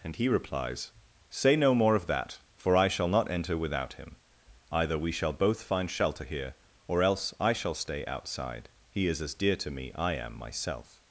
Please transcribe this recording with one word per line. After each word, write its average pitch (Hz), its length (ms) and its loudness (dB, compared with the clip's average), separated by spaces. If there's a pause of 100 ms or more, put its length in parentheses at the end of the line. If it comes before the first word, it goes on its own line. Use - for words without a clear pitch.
And 82 120 -8
he 117 120 -2
replies: 67 640 -2 (380)
"Say - 260 4
no 139 200 6
more 110 200 6
of 92 120 0
that! 69 320 -4 (180)
For 92 180 4
I 92 120 6
shall 92 200 0
not 101 220 2
enter 87 280 -2
without 71 360 -4
him. - 240 -16 (540)
Either 80 260 0
we 82 140 -2
shall 80 220 -2
both 101 280 2
find 92 280 -2
shelter - 340 -2
here 67 320 -6 (320)
or 90 160 2
else 95 360 2
I 110 140 2
shall 90 200 -2
stay 73 320 -6
outside; 64 600 -8 (220)
he 95 180 0
is 78 140 0
as 73 120 -6
dear 98 240 2
to - 140 -6
me 65 240 -8
I 87 200 -2
am 58 220 -8
myself. 57 640 -10 (100)